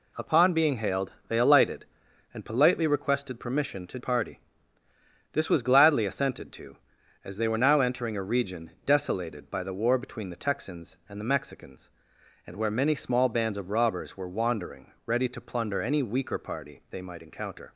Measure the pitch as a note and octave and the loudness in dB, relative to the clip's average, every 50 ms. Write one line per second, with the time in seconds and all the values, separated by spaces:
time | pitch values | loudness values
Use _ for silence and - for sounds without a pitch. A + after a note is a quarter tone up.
0 | _ _ _ - A#2 - D3+ E3 F3 F#3 E3 D#3+ D#3+ D3+ C3+ G#2+ A2 G2+ F#2 F#2+ | _ _ _ -8 -4 2 4 6 6 6 4 2 2 2 0 0 0 0 0 0
1 | F#2+ - - _ _ - A2+ A2+ B2 C#3 D3 C#3 A#2+ E2 D#2 C#2+ - _ _ _ | -2 -4 -6 _ _ -2 2 2 6 6 6 6 6 4 0 -10 -12 _ _ _
2 | _ _ _ _ _ _ - A#2+ - - A2 B2 C#3+ E3+ F3+ - E3 D3+ D3 C#3+ | _ _ _ _ _ _ -12 -10 -8 -4 2 4 4 4 4 2 0 0 0 0
3 | - - C#3 C#3 - - A#2+ - - A#2+ B2+ D3 C#3 - - F#2+ F2+ - - B2+ | 0 -2 -2 -2 -2 -10 -10 -6 -4 -2 -2 -2 -2 -2 -6 -8 -8 -8 -10 -8
4 | - - B2 A#2+ G2+ E2 D2 - _ _ _ _ _ _ _ _ _ _ _ _ | -2 0 0 0 0 -4 -8 -16 _ _ _ _ _ _ _ _ _ _ _ _
5 | _ _ _ _ _ _ - D#3 D#3 - F3+ C#3 A2+ B2+ B2+ C#3 D3 D#3+ D3+ B2 | _ _ _ _ _ _ -2 -2 2 2 2 2 4 4 6 8 8 8 6 4
6 | G#2+ F#2+ - - C#3 C3+ A#2+ - E2 C#2 - - D2+ C#2 - - _ _ _ _ | 0 0 0 0 -2 -2 -2 -4 -10 -10 -10 -12 -12 -12 -14 -18 _ _ _ _
7 | _ _ _ _ _ G2 G2 G2+ A2+ A2+ A2+ A2 B2 C#3 D3+ D3 B2+ B2 B2 - | _ _ _ _ _ -10 -4 -2 0 0 2 2 4 4 4 4 4 2 0 -2
8 | B2 A2+ G#2+ G2+ F#2+ F#2+ A#2 B2+ A#2+ F#2 F#2 E2 E2 E2 - _ _ - C#3+ C#3+ | -4 -4 -4 -4 -2 0 0 0 0 0 -4 -8 -10 -12 -16 _ _ 2 2 2
9 | - - A2 F#2 F2 D#2+ D2+ D2+ C#2+ - - F#2+ F#2 F#2+ F#2 F#2+ A2 A#2+ B2+ B2+ | 2 0 -2 -2 -2 -6 -8 -12 -10 -6 -6 -4 -4 -4 -4 0 2 2 2 2
10 | A#2+ - - A#2 G#2 F#2 - - - C#3 C#3 - - - F2 E2+ E2+ - - _ | 0 -6 -8 -8 -6 -6 -8 -4 -2 -2 -2 -2 -6 -10 -8 -10 -10 -12 -16 _
11 | _ - G2+ G#2 G#2 A#2+ C#3 C#3+ - - F#2+ - - C#2 C2+ - - - _ _ | _ -12 -8 -6 -2 0 0 -2 -2 -6 -14 -14 -14 -16 -16 -18 -20 -20 _ _
12 | _ _ _ _ _ - _ _ _ - F2+ G2 A2 G#2+ G#2+ A#2 C#3 D#3 D3+ C#3 | _ _ _ _ _ -20 _ _ _ -12 -6 -2 -2 0 0 2 2 2 0 -2
13 | - - B2 B2 C3 B2 A2 A#2 A2+ A2+ G2+ G2+ F#2 F#2 G2+ A2+ A#2+ A2+ F#2 F2 | -2 0 2 2 2 2 2 0 0 0 -2 -4 -4 -2 2 2 2 2 2 -2
14 | D#2+ D2+ - - F#2+ F2+ F#2 G#2 A#2 A#2 A#2+ G#2+ F2 D#2 C2+ C2+ C2+ - _ _ | -8 -8 -8 -8 -8 -6 -2 0 0 0 0 0 -4 -6 -10 -14 -18 -20 _ _
15 | _ - A#2 A#2+ B2+ B2 - A#2 - - - A#2+ A2+ G#2+ G2+ F#2+ F#2 A#2 D3 D3+ | _ -2 0 0 0 0 -2 -8 -12 -4 -2 -2 0 0 0 0 0 2 2 2
16 | C3 G2+ G#2+ C3+ C3 - G#2+ F#2 - - F2 D#2 D2 D2 C#2+ - _ _ - F#2 | 0 2 0 -2 0 0 -4 -4 -4 -6 -6 -6 -6 -12 -16 -18 _ _ -10 -8
17 | F#2 F#2 F2 D#2+ D#2+ D#2 - - G#2+ G2+ F2 - C#2 - _ | -8 -8 -10 -10 -12 -14 -8 -8 -8 -8 -8 -10 -16 -16 _